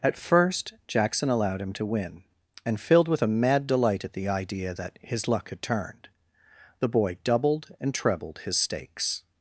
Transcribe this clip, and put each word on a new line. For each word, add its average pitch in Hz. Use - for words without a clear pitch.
At 139
first -
Jackson 117
allowed 101
him 98
to 110
win, 92
and 113
filled 165
with 160
a 113
mad 127
delight 120
at 95
the 98
idea 95
that 92
"his -
luck 117
had -
turned," -
the 127
boy 104
doubled 147
and 135
trebled 85
his -
stakes. -